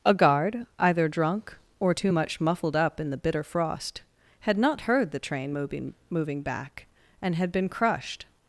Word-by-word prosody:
A - - +7
guard, 190 +8 +4
either 170 -3 +4
drunk 165 +7 -1 0.2
or 185 -3 +3
too 195 +2 +1
much 160 -2 0
muffled 165 -1 0
up 160 -1 +2
in 155 -2 -3
the 135 - -4
bitter 160 -2 -1
frost, 165 +1 -3 0.4
had 210 -1 +2
not 280 +7 +3
heard 240 - +3
the 140 - -6
train 140 +1 -5
moving 145 -1 -6
moving 150 -4 -2
back, 135 +1 -7 0.3
and 180 -3 -1
had 180 0 -1
been 190 0 +1
crushed. 230 +4 -1
165 Hz, 175 wpm, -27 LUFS, 150-190 Hz, 0.4 s, A